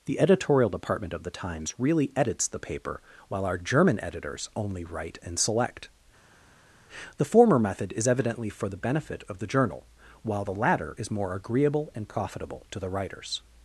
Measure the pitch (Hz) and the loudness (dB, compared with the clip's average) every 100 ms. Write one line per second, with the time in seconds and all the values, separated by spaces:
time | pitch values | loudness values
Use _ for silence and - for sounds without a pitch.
0 | - 123 156 185 - 139 113 107 - 95 | -4 2 6 6 6 4 4 0 -2 -4
1 | 85 82 82 - 92 80 78 - 131 165 | -2 -6 -8 -8 -8 -6 -8 -2 0 2
2 | 135 - 143 - - - - 73 - 73 | 0 0 0 0 -4 -4 -8 -6 -6 -10
3 | - - - 98 95 90 87 131 - 107 | -14 -20 -6 -2 -2 -2 2 4 4 4
4 | 87 82 73 - - - 104 90 85 82 | -4 -8 -8 -8 -8 -6 -4 -6 -8 -8
5 | 82 - 90 85 - 110 120 - - _ | -8 -10 -8 -2 0 2 0 -4 -18 _
6 | _ _ _ - - - - - - - | _ _ _ -20 -20 -20 -20 -20 -20 -16
7 | - - 151 220 240 139 104 - 98 - | -16 -4 4 8 8 8 4 0 -4 0
8 | 113 123 117 113 110 - 104 95 110 151 | 2 2 0 -2 -6 -4 -6 -4 -2 -2
9 | - 87 - 92 107 135 117 65 - - | -4 -12 -10 -10 0 2 2 -2 -16 -20
10 | - - 110 101 101 95 131 175 76 - | -20 -10 -4 -2 -2 0 2 2 -2 -8
11 | 113 104 95 98 - 120 147 147 156 110 | -6 -4 -4 -4 -2 2 2 0 -4 -10
12 | 104 - 98 - 82 - - 101 92 98 | -6 -4 -6 -6 -10 -12 -12 -8 -6 -4
13 | 95 - - - - - | -6 -10 -10 -12 -12 -20